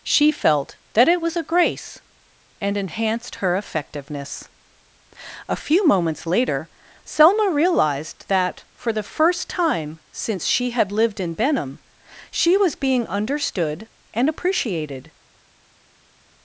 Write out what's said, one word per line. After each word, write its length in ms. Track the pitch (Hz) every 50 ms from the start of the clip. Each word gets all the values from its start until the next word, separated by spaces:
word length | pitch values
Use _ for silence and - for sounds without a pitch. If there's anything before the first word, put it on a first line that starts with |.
| _
She 280 | - - - 285 302
felt 460 | 294 - - 170 151 147 139 - - _ _ _ _
that 140 | 214 254
it 140 | 311 349 349
was 140 | 330 330 330
a 80 | 339 320
grace 580 | - 330 359 339 220 135 - - - - - _ _ _ _ _ _ _ _ _ _ _ _
and 180 | 196 202 202
enhanced 580 | 202 196 175 - 208 226 220 220 233 - - -
her 200 | - 202 185 175
effectiveness. 960 | 196 208 - - 156 143 _ - 147 135 - 151 143 139 - - - - - _ _ _ _ _ _ _ _ _ _ _ _ - - - - - - -
A 80 | - 180
few 300 | - - - 302 381 415
moments 400 | 320 202 185 170 165 151 - -
later 440 | 165 175 220 254 - 139 135 160 - _ _ _ - - - _
Selma 460 | - - - 302 339 403 440 427 -
realized 760 | 294 285 311 370 349 214 156 151 139 139 156 - - _ -
that 360 | - 196 190 180 180 - - - _ _
for 180 | _ - 240 214
the 100 | 214 208
first 460 | - - - 311 349 349 - - -
time 500 | - - 349 320 226 165 156 151 160 - _ _
since 340 | - - - - 208 170 -
she 260 | - - - 247 247
had 200 | 226 240 208 185
lived 280 | 202 214 226 226 196 -
in 140 | 185 170 165
Benham 460 | - 220 294 302 202 143 131 143 151 _ _ _ _ _ - - - - -
she 280 | - - - 330 370
was 180 | 403 403 330 -
being 320 | _ - 262 262 247 226
understood 800 | - 180 202 214 226 277 302 - - - 196 165 151 151 170 220 _ _ _ _ _ -
and 140 | 214 254
appreciated. 840 | 285 311 - - 359 381 - - 240 180 165 156 139 139 131 147 156 _ _ _ _ _ _ _ _ _ _ _ _ _ _ _ _ _ _ _ _ _ _ _ _ _ _